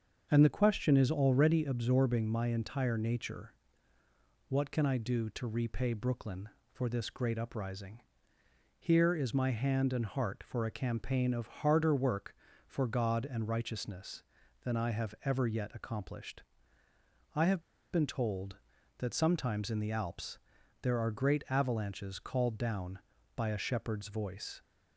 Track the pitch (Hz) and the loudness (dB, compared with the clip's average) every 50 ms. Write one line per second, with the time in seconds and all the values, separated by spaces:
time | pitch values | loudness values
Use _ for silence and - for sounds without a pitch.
0 | _ _ _ _ _ _ 151 143 147 143 - - 202 214 208 - - 156 139 135 | _ _ _ _ _ _ 6 8 8 8 6 4 4 4 4 2 4 4 6 6
1 | 135 123 156 151 139 135 127 131 147 156 165 165 147 143 127 120 117 120 127 131 | 6 4 2 2 4 4 6 6 6 4 4 2 0 -2 -2 -2 0 2 4 4
2 | 135 127 123 113 110 110 110 117 120 120 117 117 110 - - 139 131 123 117 110 | 4 4 2 0 0 0 0 0 0 0 0 -2 -2 -4 -2 -2 0 0 0 0
3 | 110 117 120 120 - - - 90 95 - _ _ _ _ _ _ _ _ _ _ | 0 -2 -2 -4 -4 -8 -10 -10 -12 -16 _ _ _ _ _ _ _ _ _ _
4 | _ _ _ _ _ _ _ _ _ _ 131 139 143 - - 160 147 139 131 123 | _ _ _ _ _ _ _ _ _ _ -2 -2 -2 0 0 0 2 2 2 0
5 | 110 123 123 117 113 110 - - 127 117 107 117 117 113 - - 127 123 117 104 | 0 0 0 0 0 -2 -4 -6 -6 -4 -2 -2 -2 -2 -2 -2 0 0 -2 0
6 | 110 127 123 - - 107 92 92 101 107 _ _ _ _ _ - 127 117 117 120 | -2 -2 -2 -2 -4 -8 -6 -6 -8 -12 _ _ _ _ _ -4 -4 -2 -2 -2
7 | 110 - _ - 127 117 113 110 117 117 - 113 98 95 95 95 101 95 104 117 | -4 -4 _ -4 -2 -2 0 -2 -4 -6 -4 -6 -6 -6 -6 -8 -10 -12 -14 -16
8 | _ _ _ _ _ _ _ _ _ _ _ _ _ _ _ _ - - 165 165 | _ _ _ _ _ _ _ _ _ _ _ _ _ _ _ _ 2 4 4 6
9 | 170 170 175 160 139 120 120 135 131 131 123 107 127 139 135 135 135 131 127 120 | 6 4 2 0 -2 0 2 2 2 2 0 0 0 0 2 2 2 2 0 0
10 | 117 101 - 139 123 98 104 - - - - 120 113 110 - - 131 123 117 113 | -2 -2 -2 -2 -2 -2 -4 -8 -12 -6 -2 -2 -2 -2 -2 -4 -2 -2 -2 -2
11 | - - 135 127 127 123 123 117 113 - - - - 151 151 160 151 160 147 131 | -2 0 0 2 2 0 0 -2 -4 -6 -10 -2 2 4 4 4 4 2 2 2
12 | 127 131 101 101 _ - - _ - - - - _ _ - - 135 117 110 123 | 2 0 0 -2 _ -10 -20 _ -20 -20 -20 -20 _ _ -2 -2 -2 0 0 0
13 | 117 113 113 117 117 - 127 113 110 104 113 117 117 - 113 107 - - 92 92 | 2 2 0 0 -2 -2 -4 -4 -2 0 -2 -2 -2 -4 -6 -6 -6 -8 -10 -10
14 | - - - - _ _ _ _ _ _ _ _ _ 123 117 117 117 120 110 110 | -12 -14 -16 -16 _ _ _ _ _ _ _ _ _ -2 -2 0 0 0 0 -2
15 | 113 104 - _ - 139 131 127 127 117 107 110 104 - - - - - 113 107 | -2 -4 -6 _ -4 -2 0 2 0 0 0 -2 -4 -4 -8 -14 -8 -6 -6 -6
16 | 101 - 98 101 - - - - - _ _ _ _ _ _ _ _ _ _ _ | -4 -6 -10 -10 -10 -14 -16 -16 -20 _ _ _ _ _ _ _ _ _ _ _
17 | _ _ _ _ _ _ _ 147 160 180 196 170 _ _ _ _ _ _ - 170 | _ _ _ _ _ _ _ 2 2 2 2 0 _ _ _ _ _ _ 0 0
18 | 151 - - - 123 110 98 92 98 98 - - _ _ _ _ _ _ _ - | 0 0 0 -2 0 0 0 -4 -6 -8 -12 -16 _ _ _ _ _ _ _ -6
19 | 123 120 - - 160 160 180 - - 127 107 104 104 - 113 107 107 107 110 110 | -6 -4 0 2 2 2 2 2 0 -2 -2 -2 -2 -2 -2 -2 -2 -2 -2 -2
20 | 101 85 - - - - - - _ _ _ _ _ _ _ _ - 127 123 117 | -4 -4 -6 -10 -12 -14 -14 -18 _ _ _ _ _ _ _ _ -2 0 0 2
21 | 113 113 107 - 131 139 147 147 - - 131 135 135 127 120 113 104 101 95 - | 0 0 0 0 2 2 2 0 0 0 0 0 2 2 0 0 -2 -4 -4 -6
22 | 101 98 95 - _ - - 131 123 123 113 101 123 117 110 98 90 90 92 - | -8 -8 -8 -10 _ -4 0 0 2 0 0 -2 -2 -2 -2 -2 -4 -6 -8 -10
23 | _ _ _ _ _ _ _ - 117 110 107 104 - - 131 113 _ - 110 104 | _ _ _ _ _ _ _ -2 -2 -2 -2 -2 -2 -2 -4 -2 _ -2 -4 -4
24 | 101 - 101 110 107 95 92 101 - - - - _ _ _ _ _ _ _ | -6 -6 -4 -4 -4 -4 -6 -10 -12 -12 -14 -16 _ _ _ _ _ _ _